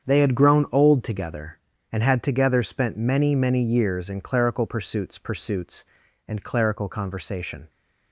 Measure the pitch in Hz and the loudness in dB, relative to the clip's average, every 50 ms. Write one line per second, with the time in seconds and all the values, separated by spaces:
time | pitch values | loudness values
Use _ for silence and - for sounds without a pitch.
0 | _ 127 139 143 143 135 127 117 139 143 147 151 143 - - 139 147 151 151 127 | _ 2 4 4 4 4 4 6 6 6 6 6 2 2 2 4 6 6 6 4
1 | - - 107 98 90 80 82 76 76 80 - _ _ _ _ _ _ _ - 113 | 2 -4 -6 -4 -6 -6 -6 -10 -12 -12 -16 _ _ _ _ _ _ _ -4 0
2 | 110 135 131 123 - 143 127 131 135 135 123 123 113 - - - 127 113 73 95 | 2 2 2 2 0 -2 0 2 2 2 2 0 0 -2 -4 -4 -4 -4 -2 -2
3 | 113 123 131 139 147 147 147 135 131 127 127 127 123 113 117 120 110 98 92 90 | -2 0 0 2 2 2 2 0 2 2 2 0 0 2 2 2 2 0 -2 -4
4 | 87 95 98 98 - - - 123 120 120 117 - 113 - - 113 - - - 107 | -6 -6 -8 -10 -6 -2 0 0 0 0 0 -2 -4 -4 -4 -8 -6 -4 -4 -4
5 | 95 - - - _ - 107 - - - 104 92 85 _ - - - _ _ _ | -6 -6 -10 -14 _ -8 -8 -8 -4 -4 -4 -4 -4 _ -14 -16 -18 _ _ _
6 | _ _ _ _ _ - 107 101 _ - - 120 113 107 104 - 104 95 - 107 | _ _ _ _ _ -8 -8 -8 _ -4 -2 0 0 0 0 -2 -6 -6 -6 -6
7 | 101 95 92 95 - - 104 90 90 - - 73 71 _ _ _ _ _ _ _ | -6 -6 -6 -8 -8 -8 -8 -8 -6 -8 -12 -14 -16 _ _ _ _ _ _ _
8 | _ _ | _ _